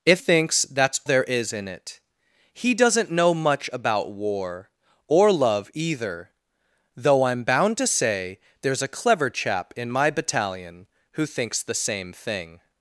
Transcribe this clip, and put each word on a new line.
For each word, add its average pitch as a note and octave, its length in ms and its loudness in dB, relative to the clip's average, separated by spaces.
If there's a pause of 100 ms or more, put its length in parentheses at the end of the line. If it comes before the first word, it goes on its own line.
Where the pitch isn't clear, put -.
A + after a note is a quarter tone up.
If F3 180 4
thinks E3 540 2
that's C3+ 320 0
there C3 200 2
is A#2+ 300 -2
in G2+ 160 -8
it, - 320 -14 (520)
he B3 220 0
doesn't A3+ 360 2
know E3+ 220 4
much D3+ 380 0
about A2+ 400 -2
war, G2 600 -6 (360)
or G3 240 6
love A2+ 420 2
either. A#2 580 -6 (680)
Though C3+ 260 4
I'm B2 220 -2
bound E3+ 320 2
to C4 100 -2
say F#2+ 520 -2 (220)
there's C3+ 220 -2
a C3+ 60 -6
clever E3 400 0
chap G2 480 -4
in A#2+ 120 -8
my C3+ 220 2
battalion F#2+ 760 -4 (260)
who D#3 120 -2
thinks - 380 -6
the A#2 120 -6
same F#2+ 360 -4
thing. F2 480 -8 (220)